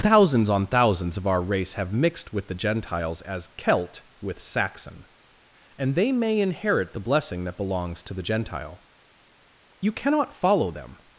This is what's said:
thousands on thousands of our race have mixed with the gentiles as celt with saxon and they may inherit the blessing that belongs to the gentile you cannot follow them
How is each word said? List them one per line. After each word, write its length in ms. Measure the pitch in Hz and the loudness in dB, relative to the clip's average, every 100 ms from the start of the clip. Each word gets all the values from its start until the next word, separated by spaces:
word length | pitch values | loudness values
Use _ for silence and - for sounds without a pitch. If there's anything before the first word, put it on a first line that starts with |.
thousands 480 | 208 214 190 123 107 | 8 8 8 6 4
on 160 | 98 | 2
thousands 500 | 95 123 120 90 87 | 2 4 4 4 -2
of 120 | 90 95 | -2 2
our 160 | 92 | 2
race 300 | 90 98 95 | 2 -2 -2
have 200 | - 92 | -4 -2
mixed 400 | 107 165 165 - | 2 2 0 -6
with 140 | 104 - | -6 -6
the 80 | |
gentiles 680 | 90 107 110 - 85 82 82 | -4 -2 -2 -4 -4 -4 -6
as 280 | - 92 - | -8 -8 -10
celt 520 | - - 127 87 - - - | -4 0 0 0 -10 -16 -10
with 200 | 98 - | -8 -6
saxon 680 | - 120 98 - - 87 - _ _ _ _ _ - - | -4 -2 -2 -4 -14 -14 -20 _ _ _ _ _ -20 -4
and 160 | 135 | 0
they 180 | 139 240 | 2 2
may 280 | 254 226 220 | 0 0 2
inherit 540 | 190 175 214 147 90 | 0 -2 0 0 0
the 60 | 92 | -6
blessing 440 | 104 147 - 90 | 0 0 0 -4
that 120 | 90 | -6
belongs 460 | 87 98 92 87 85 | -4 -4 -2 -4 -8
to 140 | - | -8
the 80 | 92 | -8
gentile 580 | 82 110 110 73 76 - _ _ _ _ _ _ _ _ _ _ | -2 -2 -2 -8 -10 -16 _ _ _ _ _ _ _ _ _ _
you 100 | 202 | -4
cannot 400 | 214 285 302 - | -2 0 0 -2
follow 400 | - 180 202 98 | -2 2 2 0
them 280 | 76 64 - - | -4 -14 -18 -20